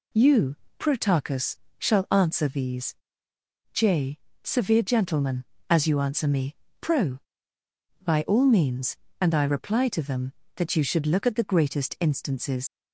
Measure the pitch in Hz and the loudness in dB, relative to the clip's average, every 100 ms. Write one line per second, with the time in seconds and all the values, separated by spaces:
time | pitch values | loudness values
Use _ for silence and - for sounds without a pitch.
0 | _ 214 269 269 135 143 - _ 302 269 | _ 2 4 4 0 -4 -18 _ -2 0
1 | 208 165 - 135 - - - _ - 208 | 2 0 0 -6 -6 -10 -20 _ 0 0
2 | 185 202 170 - 147 139 127 123 - - | 2 2 2 0 -2 -2 -4 -6 -8 -14
3 | _ _ _ _ _ _ _ - 214 165 | _ _ _ _ _ _ _ 0 2 2
4 | 135 147 - - - - 190 220 190 233 | -2 -6 -18 -16 -4 -2 2 2 2 0
5 | 190 151 135 127 - - - 165 156 143 | 0 0 0 -2 -8 -20 0 0 2 0
6 | 139 143 143 139 131 - _ _ - 320 | -2 -2 0 0 -2 -8 _ _ -2 0
7 | 156 131 _ _ _ _ _ _ _ _ | 0 -4 _ _ _ _ _ _ _ _
8 | - 151 - 220 269 214 139 123 127 - | 0 0 2 2 4 4 2 -2 -8 -10
9 | - _ 170 160 143 143 - 226 262 - | -20 _ 0 2 0 -2 -2 -2 0 -2
10 | 139 127 131 - - - 175 165 143 165 | -4 -4 -6 -10 -20 -6 -2 -2 0 -2
11 | 147 185 247 220 220 180 147 143 - - | 0 0 0 -2 0 0 0 -2 -6 -2
12 | 160 139 - 131 - 127 - _ _ | -2 -2 -6 -6 -4 -6 -8 _ _